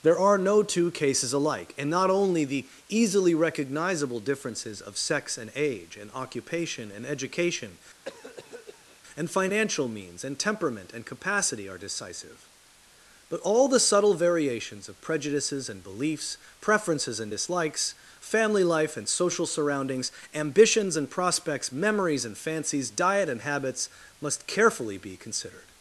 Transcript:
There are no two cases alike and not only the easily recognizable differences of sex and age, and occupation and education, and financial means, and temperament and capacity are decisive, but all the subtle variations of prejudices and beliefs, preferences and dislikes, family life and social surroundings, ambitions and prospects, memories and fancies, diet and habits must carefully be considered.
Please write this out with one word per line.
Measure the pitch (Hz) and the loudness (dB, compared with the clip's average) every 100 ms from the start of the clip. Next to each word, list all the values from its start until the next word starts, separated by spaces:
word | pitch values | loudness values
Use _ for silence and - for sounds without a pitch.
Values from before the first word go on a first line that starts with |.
There | 156 175 | 4 6
are | 196 202 | 6 4
no | 185 214 | 6 4
two | 208 180 175 | 4 0 0
cases | - 143 131 127 | 2 0 2 0
alike | 139 151 113 85 - | 0 0 -2 -8 -6
and | 143 | -2
not | 170 185 | 2 4
only | 190 196 170 139 | 4 2 2 0
the | 135 - - - | -2 -6 -20 -2
easily | 214 226 196 180 | 2 4 6 4
recognizable | 160 165 156 135 147 175 170 139 120 | 4 2 0 -4 -2 -2 0 -2 -2
differences | 104 139 127 107 113 101 | -2 -4 -4 -8 -10 -12
of | 101 101 | -10 -6
sex | - 147 - - | -2 -2 -4 -10
and | 110 | -8
age, | 131 151 107 85 101 | -2 -2 -2 -10 -16
and | 107 | -12
occupation | 127 127 123 - 170 160 - 107 | -10 -8 -10 -6 -6 -6 -8 -12
and | 101 127 | -12 -8
education, | 143 131 - 175 170 107 87 - - - - - - - 480 - - - - - - | -8 -6 -2 -2 -2 -10 -16 -20 -18 -16 -16 -20 -20 -18 -18 -18 -20 -20 -20 -18 -8
and | 165 | -2
financial | 196 190 208 220 - 127 | 0 0 0 0 -2 -4
means, | 110 90 87 | -6 -12 -12
and | 135 139 | -12 -4
temperament | 208 214 165 110 90 | -2 0 -2 -4 -12
and | 117 107 | -14 -12
capacity | 127 180 202 190 113 98 | -8 -2 0 -2 -4 -10
are | 92 | -12
decisive, | 95 - 98 87 - - - - - - - - - - - | -10 -10 -10 -14 -16 -20 -20 -20 -20 -20 -20 -20 -20 -20 -10
but | 170 | -4
all | 180 226 269 | 2 6 8
the | 254 | 6
subtle | - 202 208 | 6 6 6
variations | 170 175 170 143 117 - 104 101 | 6 4 4 2 0 -6 -12 -16
of | 98 | -14
prejudices | - 160 147 143 - 143 120 | -4 -4 0 -2 -2 -4 -6
and | 98 | -12
beliefs, | 92 98 151 151 - - - - | -12 -4 -4 -4 -8 -10 -18 -6
preferences | - 214 - 147 - 110 | 2 2 2 -2 -2 -6
and | 107 | -6
dislikes, | 104 - 175 160 - - - - - | -6 -4 -2 -2 -4 -6 -8 -20 -20
family | - 214 220 208 | -2 0 2 4
life | 175 160 156 - | 4 2 0 -4
and | 101 | -6
social | - 180 175 165 | 0 0 0 -2
surroundings, | - 147 143 135 131 123 - - | 0 0 0 -2 -4 -6 -10 -10
ambitions | 151 151 139 220 220 196 156 | -4 2 8 8 8 2 -2
and | 135 | -2
prospects, | - 180 170 160 139 - | 0 0 0 -2 -4 -6
memories | 131 202 214 180 143 | -2 0 2 2 0
and | 113 98 | -4 -6
fancies, | 160 160 147 147 120 | -6 -4 -2 -4 -4
diet | 107 175 202 170 | 0 2 2 0
and | 117 | -2
habits | 147 143 135 127 - - - - | -2 -2 -2 -6 -8 -10 -20 -8
must | 147 - - | -6 -6 -4
carefully | - 220 - 113 98 | 4 4 4 -8 -8
be | 98 92 | -10 -12
considered. | 117 - 95 - - - | -8 -8 -10 -16 -20 -20